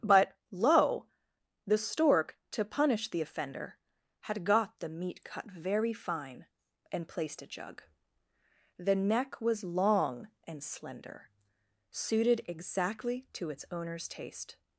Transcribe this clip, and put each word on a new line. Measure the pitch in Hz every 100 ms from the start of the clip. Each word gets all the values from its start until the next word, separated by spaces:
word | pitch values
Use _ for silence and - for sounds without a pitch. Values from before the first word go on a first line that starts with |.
But, | 202 196 196 _ _
lo! | 180 233 330 147 123 - _ _ _ _ _ -
the | 214
Stork, | - - 311 175 156 - _
to | -
punish | 208 - 294 220 -
the | 170
offender, | 151 - 139 139 151 - _ _ _ _
Had | - 208 175
got | 220 202 _
the | 160
meat | 160 180 -
cut | - - 208
very | 180 175 208 226
fine, | 220 - 160 139 127 - _ _ _ _
and | 175 165
placed | - 160 -
a | 143
jug; | - 85 - _ _ _ _ _ _ _ _ _ -
the | 180 196
neck | 196 220 269 -
was | 226 214
long | 185 175 196 208 143 123 - _ -
and | 151
slender, | - - 147 127 - - - _ _ _ _ _ _
Suited | - - 220 233 240 -
exactly | 165 - - 180 220 240 247 262
to | - 160
its | 143 -
owner's | 175 170 165 -
taste. | - 131 - - - _